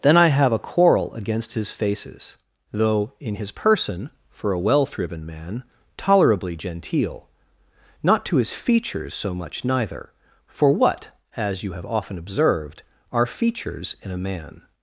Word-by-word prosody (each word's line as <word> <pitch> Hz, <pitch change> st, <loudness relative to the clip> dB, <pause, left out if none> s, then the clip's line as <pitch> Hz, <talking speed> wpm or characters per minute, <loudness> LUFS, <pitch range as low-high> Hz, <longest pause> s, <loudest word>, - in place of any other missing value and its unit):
Then 150 Hz, +4 st, +7 dB
I 175 Hz, 0 st, +9 dB
have 140 Hz, -3 st, +4 dB
a 110 Hz, -, +2 dB
quarrel 175 Hz, 0 st, +4 dB
against 115 Hz, +1 st, -4 dB
his 110 Hz, -2 st, -2 dB
faces, 105 Hz, -1 st, -4 dB, 0.4 s
though 110 Hz, +2 st, +1 dB
in 110 Hz, -7 st, -5 dB
his 105 Hz, -1 st, -6 dB
person, 145 Hz, -, +1 dB, 0.2 s
for 105 Hz, -, -3 dB
a 90 Hz, -, -1 dB
well 135 Hz, +10 st, +4 dB
thriven 85 Hz, -, -6 dB
man, 80 Hz, +9 st, -9 dB, 0.3 s
tolerably 110 Hz, -, +4 dB
genteel 85 Hz, +1 st, -4 dB, 0.7 s
Not -, -, +4 dB
to -, -, +1 dB
his 120 Hz, -3 st, +2 dB
features 235 Hz, -1 st, 0 dB
so 100 Hz, -3 st, -3 dB
much 85 Hz, -3 st, -7 dB
neither; 125 Hz, -5 st, -2 dB, 0.4 s
for -, -, +4 dB
what, -, -, +2 dB, 0.3 s
as 100 Hz, -2 st, -2 dB
you 100 Hz, -3 st, -5 dB
have 85 Hz, 0 st, -9 dB
often 105 Hz, -4 st, -3 dB
observed, 80 Hz, -4 st, 0 dB, 0.3 s
are 120 Hz, 0 st, +2 dB
features 235 Hz, -, -3 dB
in 100 Hz, -, -9 dB
a 90 Hz, -, -5 dB
man? 90 Hz, -5 st, -7 dB
105 Hz, 155 wpm, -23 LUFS, 90-130 Hz, 0.7 s, I